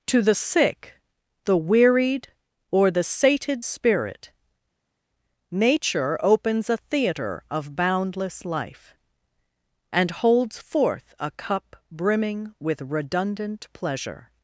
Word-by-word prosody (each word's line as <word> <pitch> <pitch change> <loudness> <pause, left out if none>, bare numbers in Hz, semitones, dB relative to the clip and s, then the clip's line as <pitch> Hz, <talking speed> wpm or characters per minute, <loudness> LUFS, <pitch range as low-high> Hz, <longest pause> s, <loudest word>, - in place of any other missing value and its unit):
To 250 -2 +5
the 215 -1 +4
sick, 340 - +1 0.5
the 195 -3 +4
wearied, 250 +9 +4 0.4
or 195 0 +5
the 180 0 +1
sated 275 - +2
spirit, 235 -1 -1 1.2
nature 195 - +1
opens 220 +2 +2
a 230 - +2
theatre 235 - -2
of 145 -1 -6
boundless 185 +1 -2
life, 160 -4 -7 1.0
and 175 +1 +2
holds 235 +5 +2
forth 305 -4 -2
a 150 0 -5
cup 195 -1 -6 0.2
brimming 210 +4 -2
with 155 -2 -4
redundant 185 +9 -4
pleasure. 140 -7 -7
200 Hz, 105 wpm, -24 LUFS, 175-230 Hz, 1.2 s, To